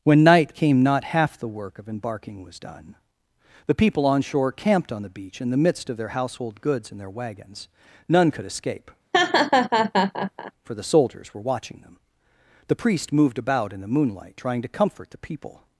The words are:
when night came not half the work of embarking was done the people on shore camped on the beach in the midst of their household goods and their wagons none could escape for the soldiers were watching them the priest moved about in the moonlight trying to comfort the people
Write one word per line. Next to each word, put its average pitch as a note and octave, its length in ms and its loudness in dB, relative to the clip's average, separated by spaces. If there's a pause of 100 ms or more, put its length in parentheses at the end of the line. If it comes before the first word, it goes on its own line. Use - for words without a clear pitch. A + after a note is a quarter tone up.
when D3+ 200 6
night E3 320 6
came C#3+ 260 4
not C3+ 220 2
half D#3+ 340 -2
the A#2+ 100 -10
work G#2 300 -14
of G2+ 100 -18
embarking G#2+ 540 -10
was F2+ 180 -20
done E2 380 -18 (720)
the D3+ 80 0
people F3 320 2
on C#3 160 2
shore C3 300 -2
camped F#3+ 400 0
on G#2 100 -8
the G2 60 -12
beach F#2+ 320 -16
in B2 100 -4
the B2+ 60 -2
midst D#3+ 340 0
of A2+ 60 -6
their A2 180 -8
household B2 460 -8
goods C3 320 -4
and G2+ 80 -14
their G2 100 -12
wagons G2+ 560 -14 (420)
none E3+ 220 6
could - 140 -12
escape - 480 -10 (1700)
for A2+ 120 -10
the G2+ 80 -10
soldiers A2+ 520 0
were G#2 60 -12
watching A#2 400 -8
them - 180 -20 (720)
the D3+ 80 2
priest G#3 340 -2
moved D3 260 2
about A#2+ 360 -4
in G2 80 -12
the G2 80 -12
moonlight A2 480 -2
trying B2 260 -4
to A#2+ 60 -10
comfort - 420 -4
the - 60 -20
people - 460 -14 (160)